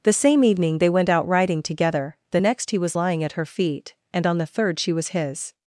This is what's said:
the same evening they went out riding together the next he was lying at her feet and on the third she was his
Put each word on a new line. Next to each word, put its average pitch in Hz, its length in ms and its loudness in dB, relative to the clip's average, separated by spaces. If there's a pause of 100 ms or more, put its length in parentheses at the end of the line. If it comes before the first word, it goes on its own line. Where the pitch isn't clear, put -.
the 214 100 4
same 285 300 4
evening 175 360 2
they 175 100 4
went 180 200 2
out 170 180 2
riding 180 340 0
together 156 560 -2 (140)
the 175 100 2
next 208 320 0
he 202 80 -2
was 175 180 -2
lying 170 280 0
at 151 100 -4
her 160 140 -4
feet - 480 -4 (180)
and 175 140 -2
on 170 100 2
the 165 80 -2
third 190 340 -2
she 175 140 -4
was 160 160 -4
his 151 460 -6 (200)